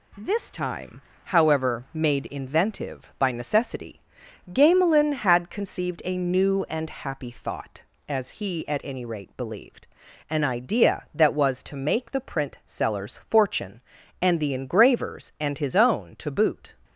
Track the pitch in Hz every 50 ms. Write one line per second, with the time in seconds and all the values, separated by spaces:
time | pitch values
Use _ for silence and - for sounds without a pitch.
0 | _ _ - 202 208 294 403 466 - - - - 151 131 104 69 65 64 - 139
1 | _ _ _ _ _ - - 170 160 156 147 135 131 127 120 117 127 _ - 156
2 | 156 151 143 139 135 - 135 143 135 127 139 156 190 220 - - 113 87 78 71
3 | - - - _ 131 131 123 117 120 - - 214 - - - - 82 80 - _
4 | _ _ _ - - - - _ _ 180 180 254 285 320 359 370 370 339 320 302
5 | 294 302 285 247 - 202 175 180 175 - - 214 202 - - - 180 180 175 175
6 | - 180 185 180 180 175 180 185 196 196 190 196 175 - 160 160 160 156 - -
7 | - 143 135 - - 120 120 - - - 90 76 - - _ - - _ _ _
8 | _ - 143 135 131 - - - 208 196 180 165 - - 151 143 - 139 135 131
9 | 120 117 113 101 98 _ _ - 123 110 110 92 64 - _ - - _ _ _
10 | - - - - _ _ 160 156 151 135 123 123 127 131 196 247 226 143 92 -
11 | - _ - 151 160 143 123 147 143 135 131 - - - 151 139 135 143 190 247
12 | - - - 269 _ - - 165 147 - - - _ - - - 139 117 107 101
13 | 98 110 - - - _ - 220 208 202 - - - 95 101 117 _ _ - -
14 | - _ _ _ 175 185 175 160 151 143 135 127 135 131 - 190 233 269 262 170
15 | 120 90 85 - - - _ _ 156 143 143 - 151 135 147 185 226 254 175 110
16 | 90 82 - - - 151 139 160 220 180 104 _ - - - _ _ _ _